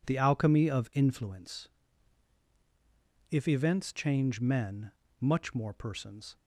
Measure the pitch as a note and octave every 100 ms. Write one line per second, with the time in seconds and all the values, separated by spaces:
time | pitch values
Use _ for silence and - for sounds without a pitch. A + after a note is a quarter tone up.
0 | - C3 C3+ C#3+ D#3+ D3+ D#3 C3 A2+ C#3+
1 | C3+ B2+ G#2+ F#2+ F2 - - _ _ _
2 | _ _ _ _ _ _ _ _ _ _
3 | _ _ _ D3+ D#3+ C#3 D#3 F#3+ - -
4 | D3 C#3 C3+ A2 B2 C3+ G#2 G2+ G#2+ _
5 | _ _ C3 E3 - B2 G#2+ - A2+ G2
6 | G2 G2+ - -